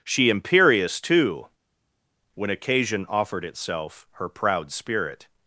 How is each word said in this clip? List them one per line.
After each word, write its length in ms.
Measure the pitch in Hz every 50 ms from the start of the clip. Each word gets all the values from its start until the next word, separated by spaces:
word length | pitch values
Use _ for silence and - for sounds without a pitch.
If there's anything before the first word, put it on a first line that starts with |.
| _
She 260 | - - - 127 117
imperious, 680 | 107 98 - - 180 185 190 156 120 101 92 85 - -
too, 480 | - - 165 175 147 101 80 65 - - _ _ _ _ _ _ _ _ _ _ _ _ _ _ _ _ _
when 140 | 95 101 101
occasion 560 | 98 - - - 127 131 123 104 110 98 95 -
offered 360 | 101 104 107 - - 90 82
itself 600 | 82 - - - - 87 80 78 76 - - _ _ _
her 160 | - 95 85
proud 420 | _ - - 104 95 87 78 71
spirit. 560 | - - - - 113 107 87 73 67 _ - _ _ _ _